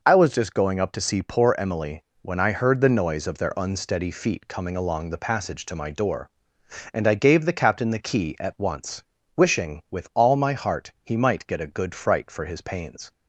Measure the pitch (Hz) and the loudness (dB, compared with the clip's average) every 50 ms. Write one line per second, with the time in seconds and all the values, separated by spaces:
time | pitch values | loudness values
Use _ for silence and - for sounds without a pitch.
0 | _ - 180 190 175 139 - 123 113 - _ 113 98 95 95 92 95 92 - 110 | _ 8 8 8 8 6 4 0 -2 0 _ 2 2 2 2 0 -2 -2 -2 -6
1 | 98 - 107 98 90 - - 123 120 120 - - 98 95 87 82 78 73 73 - | -4 -2 -2 -2 -2 -2 2 4 4 4 4 2 -2 -4 -4 -4 -4 -6 -8 -12
2 | _ _ _ _ - 95 90 90 95 107 101 - 127 127 135 127 131 131 123 107 | _ _ _ _ -10 -6 -2 0 0 0 0 2 2 2 2 4 4 4 4 4
3 | 90 82 78 78 80 92 78 - 90 80 - - 92 95 98 92 - - 101 87 | 2 0 -2 -4 -4 -6 -4 -4 -4 -4 -2 -2 -2 -2 -4 -6 -4 -4 -4 -2
4 | 90 87 85 - - 120 123 - _ - - - 90 87 90 92 90 87 80 78 | -2 -6 -6 -4 -4 -4 -4 -4 _ -10 -8 -6 -6 -4 -4 -4 -2 -2 -4 -4
5 | 82 82 82 85 - - 113 107 92 - 82 - - - 87 80 73 76 76 - | -4 -6 -8 -8 -4 -4 -4 -4 -4 -8 -10 -12 -10 -10 -8 -8 -8 -8 -4 -4
6 | 104 95 80 60 65 _ _ _ _ _ _ _ _ _ - - - - - 113 | -2 -2 -2 -6 -8 _ _ _ _ _ _ _ _ _ -18 -18 -16 -8 -4 2
7 | 107 110 107 101 - 139 156 165 151 165 175 - 135 113 104 - 123 113 113 107 | 2 2 2 6 6 6 6 6 2 0 0 4 2 2 4 2 -2 -2 -2 -4
8 | - - - 110 87 76 - - - 95 - - 101 92 78 69 - - - - | -4 -2 -2 0 0 -2 -6 -6 -8 -8 -6 -4 -4 -4 -4 -6 -10 -14 -14 -14
9 | _ _ _ _ _ _ _ - 180 175 - - 90 78 76 80 _ _ - 90 | _ _ _ _ _ _ _ 2 2 2 2 -2 -2 -6 -10 -12 _ _ -8 -8
10 | - - _ 110 117 123 139 143 139 139 143 - - 104 85 71 _ - _ _ | -8 -4 _ 4 4 4 4 2 0 -2 -2 -2 -2 -2 -2 -2 _ -12 _ _
11 | _ - 117 113 127 131 87 80 - - 95 80 80 76 _ - 92 90 - - | _ -4 -2 2 2 2 0 0 -4 -6 -6 -6 -6 -6 _ -4 -4 -4 -6 -4
12 | - - 95 82 - - - - 78 80 87 - - - 98 90 82 - - - | 0 0 0 0 0 -8 -10 -10 -8 -8 -8 -10 -8 -8 -8 -8 -8 -10 -14 -16
13 | - - _ _ _ | -20 -20 _ _ _